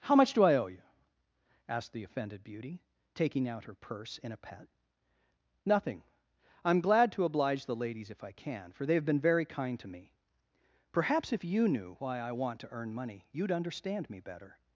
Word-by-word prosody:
How 285 - +5
much 275 -1 +9
do 215 - +7
I 165 -6 +9
owe 135 - +1
you?" 90 -1 -15 0.9
asked 115 0 -5
the 115 - -8
offended 105 0 -9
beauty, 115 - -12 0.3
taking 140 -6 0
out 115 -3 -8
her 105 - -15
purse 110 +3 -10
in 120 - -10
a 110 - -10
pet. - - -17 1.0
"Nothing. 205 0 +2 0.6
I'm 175 +1 +5
glad 215 +5 +6
to 185 - +1
oblige 140 -4 +1
the 125 - -2
ladies 115 -2 -6
if 105 - -15
I 100 - -10
can, 100 -4 -10
for 135 +10 -7
they 165 - +5
have 165 -3 +1
been 150 -2 +3
very 165 +2 +4
kind 130 -5 -5
to - - -14
me. 90 -1 -16 0.8
Perhaps 285 - +2
if 230 - -1
you 210 +6 +3
knew 90 - -2
why 130 -2 -4
I 120 0 -5
want 120 -1 -4
to - - -13
earn 115 -2 -8
money, 110 -7 -9
you'd 185 +6 -2
understand 180 +4 -3
me 100 -3 -12
better. - - -15
130 Hz, 200 wpm, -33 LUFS, 110-170 Hz, 1.0 s, much